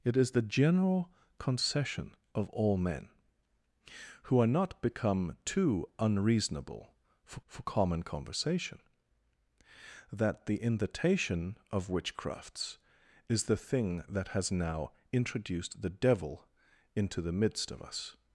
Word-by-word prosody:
It 120 Hz, +1 st, +2 dB
is 130 Hz, -1 st, +6 dB
the 125 Hz, -1 st, +3 dB
general 175 Hz, -, +4 dB, 0.3 s
Concession 135 Hz, +1 st, 0 dB, 0.2 s
of 105 Hz, -3 st, -1 dB
all 105 Hz, -3 st, +2 dB
men, 90 Hz, -7 st, -2 dB, 1.1 s
who 125 Hz, -2 st, +5 dB
are 115 Hz, -, +6 dB
not 180 Hz, +10 st, +1 dB
become 100 Hz, -7 st, 0 dB
too 190 Hz, -4 st, +2 dB
Unreasonable 105 Hz, -, +1 dB, 0.3 s
for -, -, -14 dB
for -, -, -14 dB
common 85 Hz, -4 st, +1 dB
Conversation, 165 Hz, -, -3 dB, 1.3 s
that -, -, -1 dB
the 105 Hz, -, +1 dB
Invitation 110 Hz, -, +1 dB
of 95 Hz, -3 st, -2 dB
Witchcrafts 90 Hz, -2 st, -5 dB, 0.5 s
is 110 Hz, -2 st, +3 dB
the 110 Hz, -, +3 dB
thing 95 Hz, -, -1 dB
that 95 Hz, -1 st, -3 dB
has 95 Hz, -1 st, 0 dB
now 80 Hz, -4 st, -2 dB, 0.2 s
introduced 105 Hz, -8 st, -2 dB
the 95 Hz, -, -2 dB
Devil 100 Hz, -, +1 dB, 0.5 s
into 100 Hz, -4 st, -1 dB
the 85 Hz, 0 st, -3 dB
midst 105 Hz, +3 st, +1 dB
of -, -, -11 dB
us. -, -, -7 dB
105 Hz, 120 wpm, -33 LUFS, 90-125 Hz, 1.3 s, is